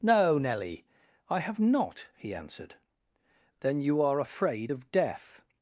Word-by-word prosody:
"No, 205 -9 +6
Nelly, 120 - -3 0.4
I - - +1
have 220 +1 -5
not," 245 +6 +2
he - - -9
answered. - - -12 0.8
"Then 140 +2 0
you 145 +1 +2
are 140 -1 +3
afraid 115 -2 -2
of 130 -2 -7
death?" 185 - -1
145 Hz, 140 wpm, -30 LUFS, 130-205 Hz, 0.8 s, No